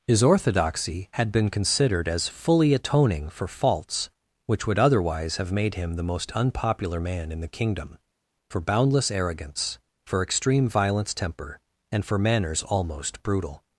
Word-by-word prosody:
His 120 -1 +5
orthodoxy 95 - +2
had 115 -3 0
been 110 -1 +2
considered 100 -1 +2
as 85 0 0
fully 160 - +4
atoning 120 - +2
for - - -7
faults - - -1 0.4
which 120 - -1
would 105 -1 +1
otherwise 85 - +3
have 95 -1 -5
made 105 +1 0
him 85 -2 -5
the 85 0 -4
most 90 -1 -4
unpopular 110 -7 -1
man 85 -1 -5
in 80 +1 -8
the 85 - -8
kingdom, 95 -9 -4 0.5
for - - -3
boundless 125 +9 +3
arrogance, 85 -9 -3 0.3
for 95 - -1
extreme 130 +7 +2
violence 105 -1 0
temper, 90 -5 -7 0.3
and 105 -2 -1
for 105 - -1
manners 100 -7 +1
almost 80 -8 -3
brutal. 90 -7 -4
100 Hz, 150 wpm, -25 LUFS, 85-115 Hz, 0.5 s, His